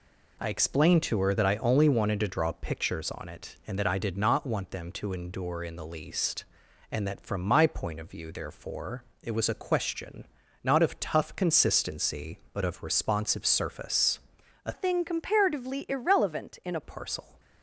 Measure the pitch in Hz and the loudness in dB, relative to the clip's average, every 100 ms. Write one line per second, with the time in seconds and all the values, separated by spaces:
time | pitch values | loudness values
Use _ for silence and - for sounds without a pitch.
0 | _ _ _ - 113 - - 139 160 175 | _ _ _ -6 -4 -2 0 4 6 6
1 | - 104 95 98 98 104 117 135 156 120 | 4 2 2 4 2 2 2 6 6 4
2 | 107 104 101 90 82 - - - - 80 | 2 2 0 0 -2 -2 -6 -2 -2 -2
3 | 78 - 87 85 - - - 98 98 95 | -4 -8 -8 -12 -14 -14 -6 0 2 2
4 | 101 92 107 139 135 107 92 90 85 - | 0 2 2 2 0 -2 -2 -6 -6 -4
5 | 104 92 87 92 90 85 85 82 82 82 | -4 -2 -4 -4 -4 -4 -4 -6 -8 -8
6 | 80 - - - - - _ - - 110 | -6 -4 -4 -4 -12 -20 _ -20 -6 -2
7 | 98 - - 95 95 131 160 - 92 80 | -2 -4 -4 -2 4 4 4 2 -6 -6
8 | 80 90 80 82 78 - - 78 80 123 | -10 -10 -10 -8 -8 -8 -8 -6 -6 -8
9 | - _ 117 113 110 110 - 143 - - | -12 _ -4 -2 0 -2 0 0 0 -6
10 | - - - _ _ _ 127 151 165 - | -10 -14 -16 _ _ _ 2 4 4 0
11 | - 156 151 - 180 - 107 - - 80 | 0 0 0 0 2 4 4 2 -2 -4
12 | - 73 76 - - 101 92 - 78 - | -4 -4 -8 -10 -8 -2 -2 -4 -4 -2
13 | - 104 107 98 - - 80 - - - | 0 0 0 -2 0 0 0 -4 -4 0
14 | - - - _ - _ - - 370 359 | 0 -2 -12 _ -20 _ -8 -2 0 0
15 | 330 330 - 427 392 277 247 269 - 269 | 0 -6 2 4 4 0 -4 -6 -4 -2
16 | 262 381 196 151 104 - 180 170 - - | 2 4 4 -2 -8 -10 -4 -4 -6 -10
17 | - - - - _ _ | -8 -8 -10 -20 _ _